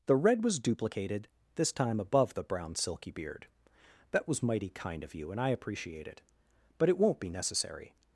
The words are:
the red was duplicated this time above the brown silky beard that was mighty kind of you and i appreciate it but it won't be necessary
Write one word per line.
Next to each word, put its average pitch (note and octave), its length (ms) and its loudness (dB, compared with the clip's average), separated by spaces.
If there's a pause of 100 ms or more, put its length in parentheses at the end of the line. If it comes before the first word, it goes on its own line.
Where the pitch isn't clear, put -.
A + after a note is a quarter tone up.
the C3+ 100 6
red G#3+ 280 4
was G#3+ 160 2
duplicated G#2 680 -2 (280)
this D#3+ 160 2
time A#2 280 0
above A#2+ 340 4
the F#2 100 -6
brown E2+ 320 -4
silky E2+ 360 -4
beard D#2 360 -10 (640)
that - 160 0
was D3 160 0
mighty A2 260 0
kind E2 340 -8
of D2 100 -14
you D#2 180 -8
and G#2 80 -6
i B2+ 100 0
appreciate F2 580 -6
it - 140 -16 (560)
but D#3+ 120 6
it F3+ 80 2
won't G3 220 4
be F#2 100 -4
necessary D#2+ 640 -4 (220)